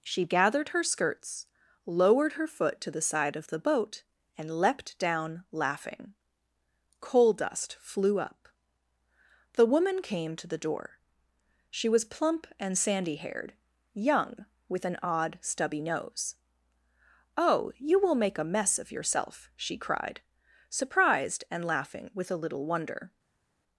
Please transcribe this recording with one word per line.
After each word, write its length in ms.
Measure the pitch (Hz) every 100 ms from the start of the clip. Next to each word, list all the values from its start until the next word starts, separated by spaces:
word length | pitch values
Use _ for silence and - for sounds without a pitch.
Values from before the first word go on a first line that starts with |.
She 240 | - -
gathered 440 | 175 175 196 285 302
her 140 | 349
skirts, 640 | 339 - 160 - - - - _ _ _
lowered 480 | - 170 185 247 302
her 140 | - 208
foot 340 | - 160 -
to 100 | -
the 120 | 156
side 320 | - 156 147
of 120 | 151 -
the 120 | 160
boat, 440 | 294 285 208 - _ _ _ -
and 220 | 156 160
leapt 380 | 202 285 - -
down, 480 | 175 165 160 165 -
laughing. 640 | 156 139 143 - - - _ _ _ _ _ _ _ _ _
Coal 340 | - 247 233
dust 420 | 202 143 - -
flew 440 | - - - 196 202
up. 300 | - - _ _ _ _ _ _ _ _ _ _ _
The 120 | -
woman 360 | 233 294 381 370
came 340 | 359 180 160
to 120 | 160 175
the 100 | 156
door. 420 | 160 - - - _ _ _ _ _ _ _
She 180 | - 226
was 180 | 220
plump 420 | 226 - 311 330 - -
and 180 | 196 185
sandy 380 | - 196 175
haired, 380 | 143 - - - _ _ _ _
young, 520 | 208 240 277 - - 202 _ _
with 180 | 180
an 120 | 180 180
odd, 340 | 175 165 160 180
stubby 400 | - - 151 151
nose. 540 | 160 160 - - - - _ _ _ _ _ _ _ _ _ -
"Oh, 340 | 339 214 - -
you 220 | 285 381
will 160 | 392
make 220 | 269 202 -
a 60 |
mess 360 | 156 202 208 -
of 120 | -
yourself," 580 | - - 139 - - -
she 220 | - - -
cried, 440 | - - - - _ _ _ _ _
surprised 720 | - 269 370 349 165 135 - -
and 120 | 170
laughing 460 | 170 151 143 - -
with 180 | 196 180
a 40 |
little 300 | 180 156 139
wonder. 480 | 151 170 160 - - _ _ _ _ _ _